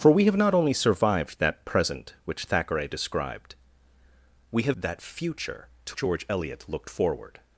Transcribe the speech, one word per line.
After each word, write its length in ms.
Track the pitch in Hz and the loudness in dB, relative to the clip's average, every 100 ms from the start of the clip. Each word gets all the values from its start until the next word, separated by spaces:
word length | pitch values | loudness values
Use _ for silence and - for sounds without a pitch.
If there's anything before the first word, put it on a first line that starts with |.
For 80 | 156 | 8
we 160 | 170 | 8
have 100 | 208 | 4
not 200 | 196 208 | 4 2
only 180 | 180 156 | 4 2
survived 640 | 127 120 98 107 92 78 - | 2 2 4 2 2 -2 0
that 260 | 78 - | -2 -2
present 520 | - 98 82 67 - - | -2 0 0 -4 -12 -14
which 200 | - - | -10 -8
Thackeray 420 | - 90 78 78 71 | -2 -2 0 -4 -4
described: 640 | 73 - 80 69 52 - - _ _ _ _ _ - _ _ _ | -8 -4 -4 -4 -10 -16 -20 _ _ _ _ _ -20 _ _ _
we 120 | 117 | -2
have 120 | 120 | 0
that 260 | 104 87 - | -2 -4 -6
future 720 | - - 170 156 - - - - - | -12 -8 -8 -6 -10 -10 -16 -18 -14
to 120 | |
George 320 | - 131 85 - | -4 -2 -2 -2
Eliot 360 | 95 78 - - | -4 -4 -8 -8
looked 220 | 78 - | -8 -8
forward. 480 | - 90 - 107 - _ | 0 0 0 -10 -20 _